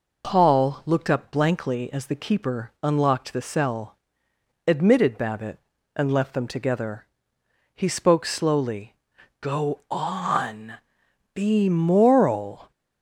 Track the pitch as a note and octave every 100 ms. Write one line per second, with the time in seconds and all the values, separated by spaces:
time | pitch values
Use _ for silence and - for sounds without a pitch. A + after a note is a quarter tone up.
0 | _ _ - F#3+ E3+ C3+ C3+ C#3+ - D#3+
1 | - C#3 - C#3+ D3+ F3 - A#2+ B2 C#3
2 | - C#3+ - G#3 C#3 A#2+ A2+ _ D3+ D3
3 | C#3+ B2+ - B2+ - D#3+ C#3+ A2+ G#2+ _
4 | _ _ _ _ _ _ - D3+ F#3+ C4
5 | D#3+ A2+ A2+ A2 G#2+ - _ _ _ -
6 | C#3+ C3+ C3+ C3+ A#2+ B2+ C3 B2 A2 G#2+
7 | _ _ _ _ _ _ _ _ F#3 -
8 | - E3 - - D#3+ D3 B2 G#2+ G#2+ _
9 | _ _ _ _ C#3 C#3+ D3 - _ C#3+
10 | F#3+ F#3+ F3 - A2+ G#2+ A2 A2 _ _
11 | _ _ _ - G#3 G#3+ G3 E3+ E3 F#3+
12 | A#3 C4 F3 G#2 G2+ G#2+ - _ _ _